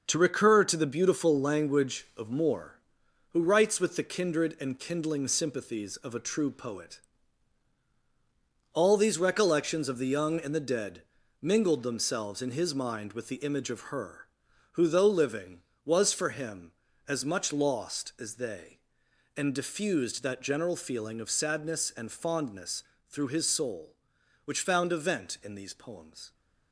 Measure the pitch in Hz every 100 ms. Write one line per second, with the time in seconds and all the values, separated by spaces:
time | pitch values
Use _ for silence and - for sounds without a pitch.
0 | - 156 175 - 208 214 196 165 151 143
1 | 185 - 165 147 139 151 151 143 135 -
2 | - - 110 131 160 101 78 - _ _
3 | _ _ _ 170 170 208 214 - 175 -
4 | - - 180 156 165 - 135 131 - 175
5 | 156 147 131 - 160 131 - 113 101 -
6 | 127 117 - - 143 - 123 95 82 -
7 | _ _ _ _ _ _ _ _ _ _
8 | _ _ _ _ _ _ _ - 180 202
9 | 220 160 185 185 202 151 - 165 135 123
10 | 131 143 151 165 139 156 135 120 101 87
11 | _ _ _ _ 151 214 190 147 123 113
12 | - 123 104 101 127 127 175 135 127 110
13 | 104 113 - 127 147 143 123 117 - 143
14 | 92 - - _ _ _ _ - 170 170
15 | 208 185 135 104 92 87 _ _ - 170
16 | 202 - 170 117 120 98 85 _ _ _
17 | - 135 131 185 - 147 143 123 92 -
18 | - - 110 113 120 95 80 _ _ _
19 | _ _ _ - 143 135 135 - 208 170
20 | 120 - 135 127 135 143 170 165 - 120
21 | 107 113 110 - 151 156 151 160 - -
22 | 113 - 170 165 139 98 90 - - _
23 | _ - 135 156 151 - 139 90 78 _
24 | _ _ _ _ - 147 - 175 175 170
25 | 156 143 92 - 101 101 98 - - 107
26 | 80 - - _ _ _ _